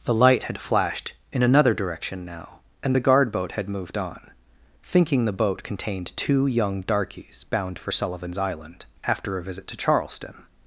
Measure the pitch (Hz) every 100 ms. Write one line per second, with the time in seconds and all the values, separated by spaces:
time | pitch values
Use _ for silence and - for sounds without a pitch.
0 | - 113 127 127 - 101 - 107 90 -
1 | - - _ 127 123 135 - - 95 80
2 | - 95 90 85 87 - _ _ 131 131
3 | 131 135 127 101 90 - 98 101 90 104
4 | 92 - - - _ _ - _ - 180
5 | 165 131 113 95 107 92 - 101 - 95
6 | 90 - - 139 139 117 101 98 92 104
7 | 95 - - - - 107 92 90 - -
8 | 98 90 90 90 98 80 78 85 - _
9 | - 110 - 95 87 92 - - - 139
10 | 76 - - - - _